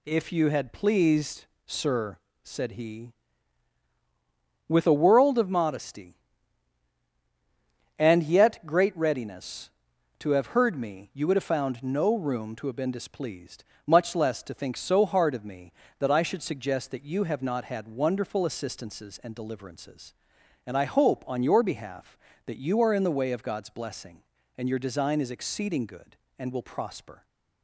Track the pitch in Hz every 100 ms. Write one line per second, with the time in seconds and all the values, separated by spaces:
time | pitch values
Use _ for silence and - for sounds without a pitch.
0 | - 160 - 170 156 147 131 - 202 214
1 | 165 151 147 - _ _ - - 151 123
2 | 104 92 _ _ - - 123 104 113 110
3 | 120 _ _ _ _ _ _ _ _ _
4 | _ _ _ _ _ _ - 165 170 147
5 | 170 226 285 240 190 185 160 131 - -
6 | 90 _ _ _ _ _ _ _ _ _
7 | _ _ _ _ _ _ _ _ _ -
8 | 156 170 151 175 220 - 160 165 196 175
9 | 160 135 110 92 - - - _ _ _
10 | _ _ 151 139 127 233 247 156 113 95
11 | 101 135 156 190 - 156 139 117 131 139
12 | 190 226 151 123 107 110 143 123 127 123
13 | - - 127 92 87 - _ _ - 165
14 | - 175 143 120 - 131 135 - - 185
15 | 196 190 160 127 104 92 87 _ - _
16 | 139 147 170 175 - 143 139 135 - 127
17 | 143 180 170 143 127 123 - 117 110 110
18 | 156 190 202 202 175 - 131 - 110 -
19 | 104 - 117 113 110 107 98 85 - -
20 | - _ _ _ _ _ - 135 135 -
21 | 277 139 - 127 127 208 214 113 104 90
22 | - _ _ _ - 113 139 214 226 208
23 | 185 139 131 123 - 107 107 - 113 -
24 | 87 - _ _ _ - 127 131 131 131
25 | 139 151 123 98 - - 208 160 110 87
26 | 85 _ _ - 127 127 - - 110 -
27 | - 73 _ _ _ _